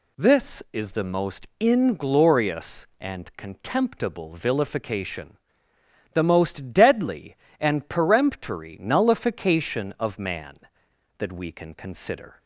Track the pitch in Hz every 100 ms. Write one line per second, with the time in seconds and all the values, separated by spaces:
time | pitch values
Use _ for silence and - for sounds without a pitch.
0 | _ - 202 277 - - - 113 104 110
1 | 95 92 98 - - _ 226 240 254 196
2 | 139 139 165 135 104 82 - - - _
3 | 95 92 87 - 98 98 - 262 262 -
4 | 101 85 80 82 120 139 143 139 - 107
5 | 92 - 73 _ _ _ _ _ _ _
6 | _ 165 165 175 170 - 131 165 240 233
7 | 139 76 - _ _ _ 151 147 - 175
8 | 165 226 285 - - 90 80 80 98 151
9 | 226 233 240 - 190 165 - 120 98 -
10 | 110 101 95 85 73 69 _ _ _ _
11 | _ _ 101 90 87 - 80 80 98 87
12 | - 80 - -